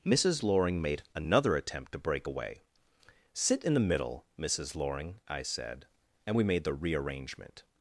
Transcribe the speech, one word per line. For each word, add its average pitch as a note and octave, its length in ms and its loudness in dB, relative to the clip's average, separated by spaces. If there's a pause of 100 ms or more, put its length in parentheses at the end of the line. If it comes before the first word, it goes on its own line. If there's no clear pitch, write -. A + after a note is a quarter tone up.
Missus F3 380 2
Loring F2+ 400 2
made D2 220 -2 (100)
another F2+ 420 2
attempt - 360 -6
to - 80 -10
break C#2 280 -4
away. C2 380 -8 (680)
"Sit C4+ 320 0
in D#3 100 2
the C3+ 60 6
middle, C#2 440 0 (120)
Missus D2+ 400 -4
Loring," D2 500 -4
I C#2+ 160 -6
said, A#1+ 440 -8 (380)
and A2 120 0
we A#2 80 6
made F2+ 220 4
the C#2+ 100 0
rearrangement. C#2+ 880 -4 (180)